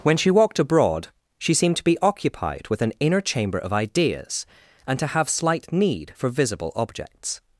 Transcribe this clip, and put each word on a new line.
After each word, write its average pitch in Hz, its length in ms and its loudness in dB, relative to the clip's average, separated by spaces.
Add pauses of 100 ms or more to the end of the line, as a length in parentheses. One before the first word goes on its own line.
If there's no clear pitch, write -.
When 156 140 4
she 185 140 2
walked 214 280 4
abroad 127 500 2 (280)
she - 180 0
seemed 170 220 2
to - 60 -8
be 170 200 2
occupied 90 640 -2
with 110 140 -2
an 110 160 0
inner 170 220 2
chamber 101 380 -2
of 92 140 -6
ideas, 107 720 -2 (440)
and 135 100 -2
to 156 80 -2
have 160 220 -2
slight - 420 -2
need 160 420 -2
for 127 160 -4
visible 107 480 -2
objects. - 640 -8 (180)